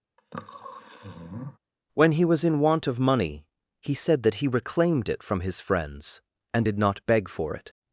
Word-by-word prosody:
When 160 +1 +5
he 170 +4 +2
was 170 -1 +3
in 155 -3 +2
want 155 0 +3
of 130 -2 -2
money, 85 - 0 0.3
he 140 - -4
said 145 -1 +2
that 110 - +3
he 145 - -2
reclaimed 140 - 0
it - - -4
from 105 -4 -3
his 95 -1 -3
friends 75 -6 -3 0.3
and 115 -1 +1
did 110 -2 -1
not 100 -1 +1
beg 110 -4 +3
for - - -6
it. - - -17
120 Hz, 165 wpm, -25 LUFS, 100-155 Hz, 0.3 s, When